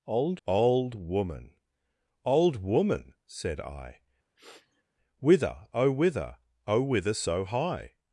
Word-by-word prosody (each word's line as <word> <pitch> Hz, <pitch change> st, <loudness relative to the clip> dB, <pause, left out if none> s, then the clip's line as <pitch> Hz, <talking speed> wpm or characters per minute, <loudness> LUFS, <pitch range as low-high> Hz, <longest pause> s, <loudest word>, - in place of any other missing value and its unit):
"Old 150 Hz, +12 st, -1 dB
old 125 Hz, +5 st, +3 dB
woman, 90 Hz, -, -5 dB, 0.7 s
old 160 Hz, -, +3 dB
woman," 95 Hz, -, 0 dB
said -, -, -7 dB
I, 65 Hz, -3 st, -14 dB, 1.2 s
"Whither, -, -, +3 dB
oh 130 Hz, +4 st, +3 dB
whither, 135 Hz, -, 0 dB, 0.3 s
oh 105 Hz, +5 st, +3 dB
whither 120 Hz, -6 st, 0 dB
so 95 Hz, -2 st, -2 dB
high?" 120 Hz, +5 st, -4 dB
110 Hz, 105 wpm, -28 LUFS, 90-130 Hz, 1.2 s, old